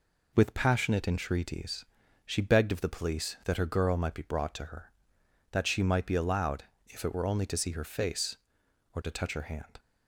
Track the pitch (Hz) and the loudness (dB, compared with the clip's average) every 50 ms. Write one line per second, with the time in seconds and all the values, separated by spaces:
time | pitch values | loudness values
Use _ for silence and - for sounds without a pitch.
0 | _ _ _ _ _ _ _ 113 107 - - - - 127 123 - - - 110 98 | _ _ _ _ _ _ _ 4 4 4 2 2 4 4 4 4 2 2 2 2
1 | - - 87 87 - - 90 87 85 - - 82 82 - - - - _ _ _ | 2 0 0 0 0 0 0 0 0 -2 -6 -8 -8 -10 -10 -12 -12 _ _ _
2 | _ _ _ _ _ - - - 101 - 117 110 110 104 101 87 - 87 - - | _ _ _ _ _ -4 -2 -2 4 6 6 6 6 4 0 -2 -2 -4 -4 -2
3 | 85 85 80 78 - - - - - - 87 - 90 80 - 95 92 92 90 87 | -4 -2 -2 -2 -4 -6 -8 -6 -2 -2 0 0 0 0 2 2 2 4 2 2
4 | 85 82 - - 90 _ 80 78 73 73 - - 71 - - - - - _ _ | 0 -2 -4 -6 -8 _ -2 -2 -2 -4 -6 -10 -12 -10 -12 -16 -16 -18 _ _
5 | _ _ _ _ _ _ _ _ _ _ - 95 90 - - - 98 95 92 92 | _ _ _ _ _ _ _ _ _ _ -2 -2 0 0 0 2 4 4 4 2
6 | 87 - 92 87 82 90 92 98 90 76 71 69 - _ _ _ _ - - - | 2 0 0 0 2 2 0 0 0 -2 -2 -4 -10 _ _ _ _ -20 -14 -6
7 | - 85 - 90 87 98 104 101 98 - - - - 90 82 80 76 - - - | -6 -4 -2 -2 0 0 0 0 0 -2 -2 -4 -4 -4 -4 -6 -8 -6 -4 -4
8 | 107 87 - - - - - _ _ _ _ _ _ _ _ _ _ _ _ 85 | -4 -2 -2 -4 -6 -6 -6 _ _ _ _ _ _ _ _ _ _ _ _ -6
9 | - - - - 90 - - 78 73 - 82 76 - - _ - _ _ _ _ | -6 -6 -6 -4 -6 -4 -4 -8 -8 -8 -10 -10 -10 -14 _ -20 _ _ _ _
10 | _ | _